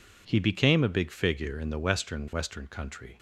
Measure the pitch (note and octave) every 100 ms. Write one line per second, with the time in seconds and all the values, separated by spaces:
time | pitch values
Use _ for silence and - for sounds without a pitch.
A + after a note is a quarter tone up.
0 | - - - A2 G#2 G2 C3 D#3+ A#2+ F#2
1 | E2+ - F#2 D2 D2+ D2 D#2 D#2 E2+ F#2+
2 | - D2+ D2 E2 D#2+ - C#2 - C#2+ -
3 | C#2 -